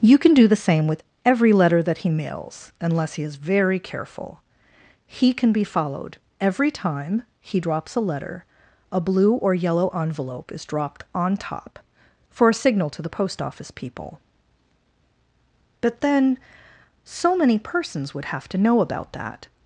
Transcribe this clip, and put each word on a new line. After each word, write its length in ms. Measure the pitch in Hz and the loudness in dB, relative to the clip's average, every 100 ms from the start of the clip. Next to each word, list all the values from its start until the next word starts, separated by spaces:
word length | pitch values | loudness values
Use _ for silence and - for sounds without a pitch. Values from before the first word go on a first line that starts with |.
You 140 | 220 277 | 8 6
can 160 | 330 | 8
do 140 | 285 220 | 8 6
the 80 | |
same 320 | 208 - 160 156 | 6 2 2 2
with 160 | 156 _ _ | -2 _ _
every 300 | 247 247 233 | 2 4 6
letter 300 | 202 175 170 | 6 6 4
that 160 | 165 160 | 0 -2
he 100 | 175 | -2
mails, 640 | 156 143 - - - - _ | -2 -4 -10 -12 -18 -20 _
unless 320 | 170 165 160 | -2 -2 -2
he 100 | - | -6
is 120 | 151 | -10
very 420 | 143 147 202 190 185 | -10 -2 0 2 -2
careful. 640 | - - - - - 165 _ _ _ _ _ _ | -6 -12 -12 -14 -14 -16 _ _ _ _ _ _
He 260 | _ - 254 | _ 0 0
can 200 | 254 233 | 4 2
be 120 | 214 | 2
followed, 540 | 208 175 147 139 - - _ _ | 0 -2 -4 -8 -12 -16 _ _
every 320 | 196 185 294 | -2 0 -2
time 520 | - 175 143 143 214 - _ | -2 -6 -6 -4 -6 -6 _
he 200 | - 185 | -4 -4
drops 340 | 165 156 - 247 | -2 -4 -4 -4
a 60 | |
letter, 420 | 208 143 - 180 _ _ _ _ _ | -4 -6 -8 -14 _ _ _ _ _
a 80 | 185 | -4
blue 360 | 175 190 208 240 | 0 2 4 2
or 180 | 196 | 0
yellow 340 | 185 175 170 185 180 | 0 0 0 0 -2
envelope 540 | 160 156 131 127 - | -4 -6 -8 -10 -12
is 140 | 160 - | -16 -8
dropped 380 | 151 147 - - | -6 -6 -10 -12
on 240 | 185 180 196 | -4 -2 -4
top 420 | - - - - _ _ _ _ _ | -6 -12 -14 -20 _ _ _ _ _
for 200 | - 233 | 2 2
a 40 | |
signal 360 | 220 262 202 151 | 4 0 0 -2
to 120 | - | -6
the 60 | 156 | -10
post 320 | - 190 - | -4 -4 -4
office 300 | 139 - 139 | -10 -10 -18
people." 500 | - 131 - - 160 _ _ _ _ _ _ _ _ _ _ _ _ _ _ _ _ | -14 -14 -12 -16 -18 _ _ _ _ _ _ _ _ _ _ _ _ _ _ _ _
"But 220 | 233 233 | -4 -2
then, 360 | 285 277 269 254 _ - - _ _ _ - | 0 2 2 0 _ -20 -20 _ _ _ -20
so 320 | - 349 370 | -4 -2 2
many 200 | 277 214 | 2 0
persons 560 | - 349 - - 139 | -2 -8 -6 -8 -8
would 120 | 143 - | -8 -8
have 240 | 160 - | -10 -6
to 80 | 185 | 0
know 240 | 214 240 | 2 2
about 320 | 165 - - | 0 -4 -10
that!" 340 | - 107 - - _ | -12 -12 -12 -20 _